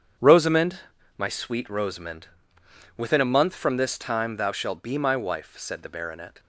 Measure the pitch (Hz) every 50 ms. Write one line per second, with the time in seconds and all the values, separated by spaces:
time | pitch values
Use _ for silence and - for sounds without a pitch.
0 | _ _ _ _ 120 135 160 175 147 160 160 160 165 175 180 - - - _ _
1 | _ _ _ - 98 101 - - - - 120 117 - - 104 104 104 98 87 87
2 | 85 85 82 82 - - _ _ _ _ _ _ _ _ - - - - _ -
3 | 117 - 160 143 135 123 127 139 160 185 - - - 151 127 127 131 123 - -
4 | - - 117 113 113 113 110 104 107 101 101 - - 107 95 92 - 117 131 151
5 | 143 135 135 131 110 92 85 78 76 - - - - - 92 85 82 78 78 82
6 | 85 82 80 82 85 98 _ - _